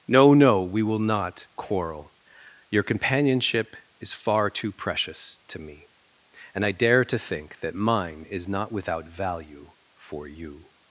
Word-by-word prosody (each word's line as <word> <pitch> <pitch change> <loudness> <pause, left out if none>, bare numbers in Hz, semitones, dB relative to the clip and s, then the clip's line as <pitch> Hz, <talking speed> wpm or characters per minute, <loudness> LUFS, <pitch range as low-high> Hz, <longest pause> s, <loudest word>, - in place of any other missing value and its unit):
No, 135 +4 +9
no; 135 -9 +7
we 100 +5 -2
will 110 0 -1
not 105 -5 -2
quarrel. 75 -2 -6 0.6
Your 105 -1 +2
companionship 120 +1 +1 0.2
is - - -5
far 105 -1 0
too 110 +2 -4
precious - - -5
to - - -8
me, 75 -1 -18 0.7
and 100 +1 -1
I 100 - +2
dare 120 +6 +4
to 125 -1 -3
think 75 -8 -9
that - - -7
mine 95 -8 -2
is 95 -2 -8
not 100 +3 -4
without 85 -6 -6
value 85 -5 -9 0.2
for 75 -1 -13
you. 75 0 -17
100 Hz, 150 wpm, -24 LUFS, 80-115 Hz, 0.7 s, No